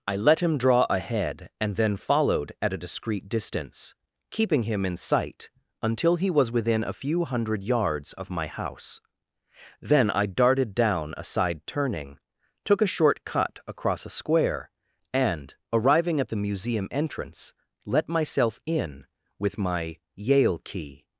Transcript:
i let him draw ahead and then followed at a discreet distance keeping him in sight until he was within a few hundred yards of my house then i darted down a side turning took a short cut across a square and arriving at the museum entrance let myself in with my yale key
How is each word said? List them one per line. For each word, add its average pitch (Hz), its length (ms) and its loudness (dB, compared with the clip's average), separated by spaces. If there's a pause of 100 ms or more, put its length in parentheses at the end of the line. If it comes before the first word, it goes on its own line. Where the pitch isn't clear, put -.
i 101 80 -2
let 131 240 4
him 165 180 2
draw 123 320 4
ahead 90 600 -2 (100)
and 104 160 -2
then 107 200 2
followed 98 640 0
at 101 120 0
a 85 100 -6
discreet 101 460 -4
distance - 640 -4 (380)
keeping 170 320 0
him 101 220 0
in 90 120 -2
sight - 520 -2 (340)
until 117 320 2
he 175 140 0
was 139 220 2
within 113 320 0
a - 100 -4
few 160 360 -4
hundred 110 400 -2
yards 95 500 0
of - 160 -10
my 85 180 -4
house - 520 -8 (800)
then 113 300 4
i 101 160 0
darted 123 480 2
down 92 420 0
a 80 80 -10
side 87 420 -2
turning 82 520 -4 (460)
took 202 180 2
a 196 100 2
short - 320 2
cut - 440 -4
across 101 380 -2
a 82 40 -8
square 113 600 0 (440)
and 90 400 0 (180)
arriving 151 480 4
at 123 80 0
the 113 80 -4
museum 101 560 -2
entrance - 640 -4 (320)
let 127 220 0
myself 147 580 0
in 76 400 -4 (320)
with 101 200 -2
my 87 400 -2 (180)
yale 107 420 4
key 73 480 -10 (140)